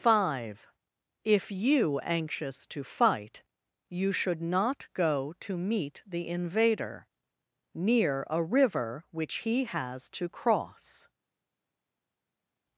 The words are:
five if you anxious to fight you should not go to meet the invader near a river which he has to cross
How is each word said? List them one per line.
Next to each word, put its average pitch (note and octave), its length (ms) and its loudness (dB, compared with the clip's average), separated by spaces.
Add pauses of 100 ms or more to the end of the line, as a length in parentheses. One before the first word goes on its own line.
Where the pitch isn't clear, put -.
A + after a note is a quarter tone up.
five C#3+ 640 2 (560)
if G#3+ 280 4
you G3 480 2
anxious D#3+ 640 -4
to - 180 -8
fight B2+ 600 0 (460)
you F#3 240 0
should E3+ 280 0
not F#3 520 0
go D3+ 480 0
to F#3 180 -6
meet F3+ 480 -2
the F3 220 -6
invader F3 800 0 (680)
near E3+ 560 2
a E3 100 0
river E3 720 2
which D#3+ 280 -4
he A#3+ 260 0
has C3 460 -6
to F3 180 -4
cross - 800 -2 (1700)